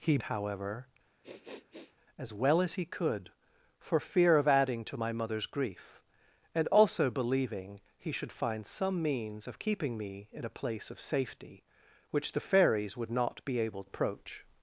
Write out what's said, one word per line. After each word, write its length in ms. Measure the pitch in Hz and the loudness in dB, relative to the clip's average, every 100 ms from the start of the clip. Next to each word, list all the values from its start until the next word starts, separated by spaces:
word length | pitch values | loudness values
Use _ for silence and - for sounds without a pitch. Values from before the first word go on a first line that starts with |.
He 160 | - 143 | 4 2
however, 640 | - 110 101 98 98 113 131 _ _ _ - - - - _ - - _ _ - | 2 -4 -2 -4 -4 -6 -12 _ _ _ -18 -18 -14 -16 _ -18 -18 _ _ -12
as 120 | 123 | -10
well 300 | 104 131 165 | 0 4 4
as 140 | 180 - | 2 -2
he 100 | 170 | -6
could, 460 | - 160 107 92 _ _ _ _ _ | -2 -2 -2 -6 _ _ _ _ _
for 200 | - 156 | 0 0
fear 380 | - 185 175 156 | 2 4 6 6
of 100 | 143 | 6
adding 360 | 139 131 117 | 6 4 -2
to 120 | 110 123 | -6 -4
my 160 | 113 | -2
mother's 360 | 113 113 110 - | -2 -2 -4 -4
grief; 520 | 143 123 90 - - _ _ _ _ _ | -2 -4 -4 -20 -20 _ _ _ _ _
and 140 | 165 160 | -2 4
also 420 | 214 214 - 135 | 6 6 4 0
believing 720 | 123 120 131 127 101 92 101 _ _ | 0 0 0 0 -4 -8 -14 _ _
he 140 | 165 | -8
should 200 | - 139 | -6 -8
find 320 | - 123 110 | -4 -2 -2
some 380 | 107 - 190 185 | -6 -4 -2 0
means 460 | 156 131 107 107 123 | 0 0 -4 -8 -10
of 100 | - | -6
keeping 400 | 214 208 139 113 | -4 -2 -2 -4
me 300 | 101 98 101 | -6 -8 -12
in 140 | - 117 | -8 -8
a 40 | |
place 420 | - 131 110 - | -4 -4 -4 -8
of 80 | 120 | -8
safety, 640 | - 139 127 - - 98 _ _ _ _ _ | -2 -2 -2 -8 -16 -16 _ _ _ _ _
which 220 | 147 - | -2 -2
the 60 | - | -4
fairies 560 | - 190 160 107 104 123 | 2 6 6 4 0 -6
would 140 | 110 | -2
not 340 | 120 123 - | 0 0 -2
be 140 | - 123 | -4 -2
able 260 | 113 98 | -2 -4
approach. 640 | 98 - 120 98 - - - _ | -10 -2 -2 -2 -12 -16 -18 _